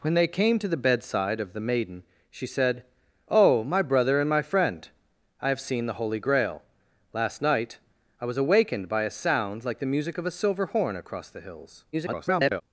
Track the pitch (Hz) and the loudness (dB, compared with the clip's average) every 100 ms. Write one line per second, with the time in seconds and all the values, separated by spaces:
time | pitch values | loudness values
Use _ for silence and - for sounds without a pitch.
0 | 151 170 170 180 220 233 196 156 131 123 | 2 2 2 2 2 2 0 0 2 2
1 | - 104 98 110 98 104 110 123 95 90 | 0 -2 0 -2 -4 -4 -2 -2 -2 -8
2 | - _ _ - 127 - 127 123 - _ | -16 _ _ -12 -6 0 0 0 -10 _
3 | _ _ _ 220 185 123 117 185 151 131 | _ _ _ 6 6 6 2 -2 2 2
4 | 123 143 147 151 143 196 151 82 - _ | 4 2 2 0 2 2 2 -2 -14 _
5 | _ _ _ _ 135 131 - 123 117 107 | _ _ _ _ -2 -2 -2 -2 -2 -4
6 | 113 110 120 139 104 78 _ _ _ _ | -4 -2 0 2 0 -4 _ _ _ _
7 | _ 110 110 - 147 127 113 - _ _ | _ -4 -4 0 0 0 -2 -10 _ _
8 | _ _ 120 123 139 208 220 104 90 107 | _ _ -6 -2 4 4 2 -4 -2 -2
9 | 107 - 175 139 104 107 120 113 135 143 | -2 -2 -2 0 -2 -6 -6 -4 -2 -2
10 | 151 170 170 - 208 190 196 226 143 95 | -2 -4 -6 -2 -2 0 -2 0 -2 -4
11 | - 95 - 90 92 80 - - _ 160 | -8 -10 -10 -14 -14 -14 -16 -20 _ -6
12 | 156 82 - 185 143 92 _ | -4 -6 -2 0 2 -2 _